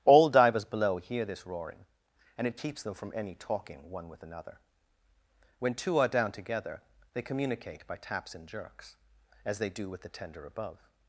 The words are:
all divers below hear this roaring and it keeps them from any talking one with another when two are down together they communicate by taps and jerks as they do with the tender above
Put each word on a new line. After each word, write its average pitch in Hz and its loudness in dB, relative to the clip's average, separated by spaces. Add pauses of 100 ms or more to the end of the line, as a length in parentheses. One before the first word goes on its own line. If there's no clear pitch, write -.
all 151 12
divers 120 8
below 104 0
hear 117 -4
this 98 -10
roaring 87 -10 (520)
and 120 -2
it 117 -4
keeps 147 -8
them 101 -8
from 101 -12
any 101 -6
talking 82 -8
one 87 -10
with 80 -16
another 82 -14 (1000)
when 123 -2
two 170 -2
are 127 6
down 113 2
together 101 -8 (320)
they 123 -4
communicate 127 -6
by 87 -10
taps - -8
and 82 -14
jerks - -14 (480)
as 104 -4
they 104 -4
do 95 -8
with 92 -10
the 101 -14
tender 80 -14
above 98 -12 (180)